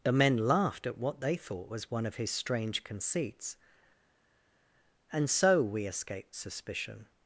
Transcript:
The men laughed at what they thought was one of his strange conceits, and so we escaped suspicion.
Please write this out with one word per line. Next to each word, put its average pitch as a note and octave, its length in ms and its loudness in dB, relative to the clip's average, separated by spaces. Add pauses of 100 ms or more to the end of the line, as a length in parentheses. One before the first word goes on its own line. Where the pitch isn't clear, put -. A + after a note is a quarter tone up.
The C3 80 2
men C3+ 260 6
laughed C3 500 2
at A#2+ 100 -6
what C#3 240 -4
they D3 160 0
thought F#2 320 -8
was A2 220 -6
one A2+ 160 0
of G#2 80 -4
his A2 160 -4
strange A2+ 520 -2
conceits, - 720 -6 (1500)
and D3+ 180 2
so F#3+ 320 6
we G#2 240 -2
escaped - 480 -8
suspicion. - 760 -10 (180)